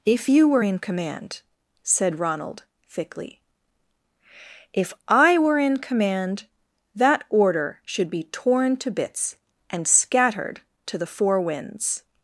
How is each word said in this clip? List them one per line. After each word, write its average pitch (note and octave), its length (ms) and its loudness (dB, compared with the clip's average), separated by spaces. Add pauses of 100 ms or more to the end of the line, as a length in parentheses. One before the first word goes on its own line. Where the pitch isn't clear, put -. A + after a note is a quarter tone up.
"If A#3+ 240 2
you D4+ 200 6
were C4+ 160 4
in G3 180 -2
command" F3 600 -8 (400)
said E3+ 380 -2
Ronald, D#3 440 -6 (240)
thickly. - 540 -10 (1300)
"If F#3 200 -2 (140)
I D#4+ 300 4
were D4+ 200 2
in C#4 200 0
command, G3 680 -2 (480)
that C4 360 2
order F3+ 540 0
should - 260 -4
be E3 140 -6
torn B3+ 540 0
to B3+ 140 -6
bits - 440 -6 (340)
and E3+ 180 -6
scattered - 720 2 (260)
to - 100 -8
the E3+ 100 -4
four G3 340 0
winds. - 600 -6 (200)